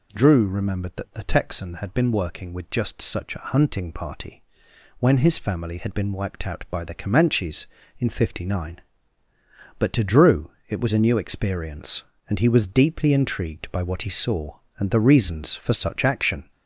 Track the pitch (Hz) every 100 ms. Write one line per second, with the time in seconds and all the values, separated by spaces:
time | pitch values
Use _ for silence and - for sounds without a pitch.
0 | _ 101 139 143 101 98 98 92 90 -
1 | - - - 147 - - 92 87 98 -
2 | 123 107 87 - 90 87 85 - 104 -
3 | - - - - - 135 147 - 87 -
4 | 78 - - - _ _ _ _ _ -
5 | 123 135 160 - - 87 85 87 - 104
6 | 101 95 98 - 98 85 - 87 85 82
7 | 98 123 170 - 82 - - _ _ -
8 | 120 - 113 - 90 101 80 85 _ _
9 | _ _ _ _ _ _ - - 110 -
10 | 98 117 175 80 78 _ _ 98 117 107
11 | 110 120 87 - 101 90 80 73 - -
12 | _ _ - 98 117 117 98 131 151 -
13 | 151 139 131 - 85 76 - 90 90 90
14 | 101 - - 92 76 - _ - 98 110
15 | 117 147 101 80 73 - - 120 - -
16 | 131 135 - 71 - _